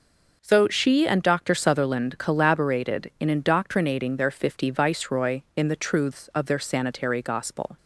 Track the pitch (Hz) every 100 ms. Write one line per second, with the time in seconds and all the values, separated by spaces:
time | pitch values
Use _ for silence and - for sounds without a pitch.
0 | _ _ _ _ - 208 208 - 254 269
1 | 320 190 180 175 - 175 160 147 135 127
2 | 123 - - 151 156 160 143 127 123 110
3 | - _ 156 151 143 165 - - 147 135
4 | 127 135 135 - 139 - 131 131 147 165
5 | - 131 127 131 _ - 151 156 - 170
6 | 143 - - 156 139 143 - 131 127 -
7 | 127 123 123 113 - - - -